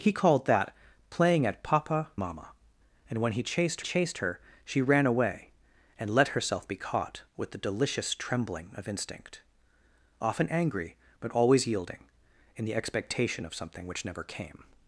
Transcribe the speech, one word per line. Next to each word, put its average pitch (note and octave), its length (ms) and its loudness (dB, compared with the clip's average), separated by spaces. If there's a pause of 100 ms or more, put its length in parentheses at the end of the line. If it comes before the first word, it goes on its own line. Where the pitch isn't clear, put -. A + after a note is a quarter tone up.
He G#3+ 100 6
called D#3+ 360 4
that G#2 260 4 (380)
playing E3+ 340 4
at G2 160 -2
papa D#3 540 0
mama; E2+ 360 -6 (580)
and A2+ 140 0
when A#2 100 2
he A#2 80 0
chased E3+ 400 0
chased - 380 -2
her F2+ 240 -4 (240)
she - 160 0
ran C#3 240 6
away A#2 460 0 (480)
and G#2+ 100 -4
let C3 200 4
herself - 380 -2
be G2 100 -6
caught - 480 -4 (120)
with - 140 -6
the - 140 -10
delicious A2 500 -2
trembling G2 580 -4
of G2+ 160 -8
instinct, - 540 -10 (760)
often - 300 0
angry, C#3 480 -2 (240)
but A#2 120 -6
always B2 340 6
yielding, G2+ 380 -4 (520)
in A2+ 80 -4
the A2 80 -4
expectation A2 720 -2
of D#2+ 80 -12
something F2 340 -10
which F2+ 160 -8
never E2+ 200 -8
came. - 420 -14 (220)